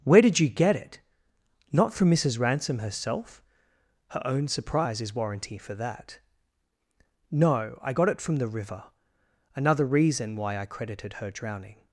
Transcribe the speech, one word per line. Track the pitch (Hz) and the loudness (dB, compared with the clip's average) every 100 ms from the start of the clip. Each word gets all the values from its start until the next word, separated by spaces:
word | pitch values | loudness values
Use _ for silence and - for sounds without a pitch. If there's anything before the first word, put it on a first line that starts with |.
"Where | 131 190 | 10 8
did | 240 170 | 8 4
you | 151 | 0
get | - 175 | 2 2
it? | 208 - - _ _ _ _ _ _ _ | 2 -6 -20 _ _ _ _ _ _ _
Not | 143 220 | 2 2
from | - 180 | 4 4
Missus | 165 143 117 | 4 2 0
Ransom | 123 143 - 123 | 0 0 -2 -4
herself? | 107 - - 143 233 - _ _ _ _ _ _ _ | -6 -6 -4 -6 -6 -20 _ _ _ _ _ _ _
Her | - | -8
own | 127 135 143 | -4 -2 -2
surprise | - - 156 160 110 | -4 -2 -2 -2 -4
is | 110 | -6
warranty | 117 110 101 - 101 | -4 -4 -6 -10 -14
for | - | -12
that." | 104 117 101 - - _ _ _ _ _ _ _ _ _ _ _ | -8 -8 -10 -16 -20 _ _ _ _ _ _ _ _ _ _ _
"No, | 147 165 127 110 120 | 2 2 2 -4 -8
I | - | -4
got | 131 185 | 0 0
it | - | 0
from | - 147 | -4 -2
the | 117 | -2
river, | 110 101 95 - _ _ _ _ _ _ - | -6 -8 -12 -16 _ _ _ _ _ _ -2
another | 143 151 | 0 2
reason | 135 147 160 139 110 110 | 2 4 4 2 -6 -6
why | 104 101 | -4 -6
I | 101 | -8
credited | - 110 101 104 | -10 -10 -10 -12
her | - 101 | -10 -10
drowning. | - 113 101 98 104 _ | -8 -10 -10 -12 -20 _